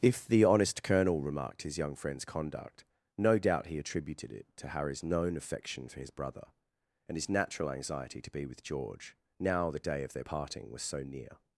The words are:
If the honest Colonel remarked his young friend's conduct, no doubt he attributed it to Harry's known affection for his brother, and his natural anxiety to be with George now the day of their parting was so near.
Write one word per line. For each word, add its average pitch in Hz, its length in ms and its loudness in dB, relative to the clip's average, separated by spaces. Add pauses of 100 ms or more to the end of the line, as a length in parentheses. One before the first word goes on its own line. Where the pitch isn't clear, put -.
If - 260 4
the 113 160 8
honest 101 380 6
Colonel 92 400 4
remarked 71 400 -4
his 73 160 -6
young 73 180 -2
friend's 69 300 -6
conduct, - 600 -8 (340)
no 110 180 6
doubt 92 300 4
he 82 100 -4
attributed 76 540 -4
it 52 160 -12 (100)
to - 120 -10
Harry's 73 340 -2
known 85 340 2
affection - 500 -8
for - 120 -12
his 67 100 -10
brother, - 380 -8 (600)
and 82 80 -4
his 78 140 -4
natural 95 400 2
anxiety 67 500 -6
to - 120 -12
be 71 160 -4
with 64 160 -12
George 58 520 -6 (260)
now 90 280 2
the 73 100 -4
day 71 240 -2
of 65 100 -8
their 65 100 -6
parting 73 500 -6
was 60 120 -10
so 71 200 -6
near. 67 360 -10 (200)